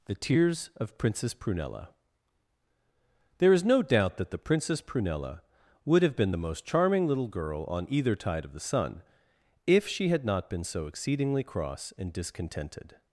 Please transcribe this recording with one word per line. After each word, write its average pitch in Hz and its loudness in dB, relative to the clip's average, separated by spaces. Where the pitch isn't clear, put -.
The 101 -4
Tears 165 0
of - -8
Princess 117 -2
Prunella 73 -6
There 185 8
is 175 6
no 247 6
doubt 101 4
that - -4
the - -6
Princess 156 -2
Prunella 78 -4
would 170 4
have 156 2
been 98 2
the 90 0
most 82 -4
charming 185 2
little 131 0
girl 78 -6
on 87 -4
either 131 2
tide 80 -4
of 69 -16
the 76 -12
sun, 85 -4
if 190 4
she - -2
had 165 0
not 98 -2
been 87 -4
so 80 -6
exceedingly 139 -2
cross 71 -6
and 90 -6
discontented. - -8